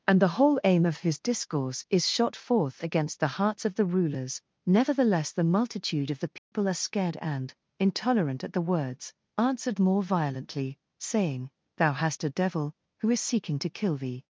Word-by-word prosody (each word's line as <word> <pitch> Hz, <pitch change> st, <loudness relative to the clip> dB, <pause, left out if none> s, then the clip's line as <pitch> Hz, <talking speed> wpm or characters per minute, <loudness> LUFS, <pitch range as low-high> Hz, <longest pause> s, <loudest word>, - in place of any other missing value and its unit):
And 195 Hz, -1 st, +7 dB
the 195 Hz, +2 st, +3 dB
whole 285 Hz, 0 st, +6 dB
aim 180 Hz, -3 st, +6 dB
of 165 Hz, -2 st, 0 dB
His 165 Hz, -5 st, -1 dB
discourse 145 Hz, -, -2 dB
is 185 Hz, -4 st, +4 dB
shot 235 Hz, -1 st, +2 dB
forth 165 Hz, -, 0 dB
against 160 Hz, -2 st, -1 dB
the 150 Hz, -4 st, 0 dB
hearts 210 Hz, +2 st, 0 dB
of 210 Hz, -4 st, -1 dB
the 215 Hz, -, +3 dB
rulers: 150 Hz, -8 st, -1 dB, 0.2 s
nevertheless 215 Hz, -, +4 dB
the 175 Hz, -, -1 dB
multitude 180 Hz, -, 0 dB
of 145 Hz, -3 st, -4 dB
the 170 Hz, -, -2 dB
people 200 Hz, +6 st, -4 dB
are 185 Hz, -2 st, 0 dB
scared 180 Hz, -3 st, -1 dB
and, 140 Hz, -4 st, -5 dB, 0.3 s
intolerant 195 Hz, -, +1 dB
at -, -, -7 dB
the 180 Hz, -3 st, 0 dB
words, 150 Hz, -6 st, -3 dB, 0.2 s
answered 245 Hz, -1 st, 0 dB
more 190 Hz, +1 st, +4 dB
violently, 140 Hz, -6 st, -3 dB, 0.2 s
saying, 140 Hz, -, -2 dB, 0.3 s
Thou 160 Hz, -4 st, +4 dB
hast 155 Hz, +2 st, -2 dB
a 155 Hz, -, 0 dB
devil, 160 Hz, -2 st, -1 dB, 0.3 s
who 220 Hz, -, +2 dB
is 240 Hz, -, +3 dB
seeking 185 Hz, -, -1 dB
to 175 Hz, -, -2 dB
kill 185 Hz, -1 st, -2 dB
Thee? 130 Hz, -1 st, -7 dB
175 Hz, 180 wpm, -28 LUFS, 150-205 Hz, 0.3 s, And